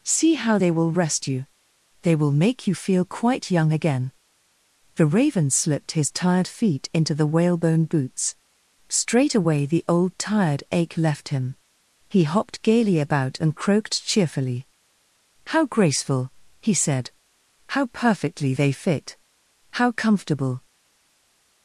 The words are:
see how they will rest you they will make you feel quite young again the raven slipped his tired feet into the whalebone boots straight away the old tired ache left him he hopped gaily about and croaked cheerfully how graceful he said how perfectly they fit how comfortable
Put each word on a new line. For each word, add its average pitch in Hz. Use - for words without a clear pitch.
see -
how 226
they 185
will 165
rest 165
you 135
they 165
will 151
make 175
you 185
feel 180
quite -
young 160
again 135
the 165
raven 180
slipped -
his 151
tired 180
feet 170
into 160
the 151
whalebone 165
boots -
straight -
away 160
the 160
old 175
tired 190
ache 170
left 160
him 131
he 185
hopped 165
gaily 220
about 143
and 156
croaked -
cheerfully 135
how 320
graceful 139
he 208
said 131
how 269
perfectly 151
they 139
fit -
how 247
comfortable 139